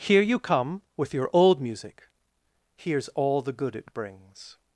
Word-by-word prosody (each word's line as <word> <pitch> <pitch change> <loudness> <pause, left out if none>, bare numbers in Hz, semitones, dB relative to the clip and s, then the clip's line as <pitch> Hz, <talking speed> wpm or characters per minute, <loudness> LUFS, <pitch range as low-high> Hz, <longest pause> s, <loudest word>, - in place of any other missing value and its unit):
Here 200 -1 +6
you 240 +3 +1
come 155 +10 -1 0.2
with 145 -3 -4
your 130 -3 -2
old 180 -2 +6
music, 115 -5 -10 0.7
here's 145 -6 -4
all 140 -1 -1
the 135 +1 -6
good 125 -2 -6
it - - -14
brings. 95 -3 -13
140 Hz, 165 wpm, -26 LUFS, 120-175 Hz, 0.7 s, Here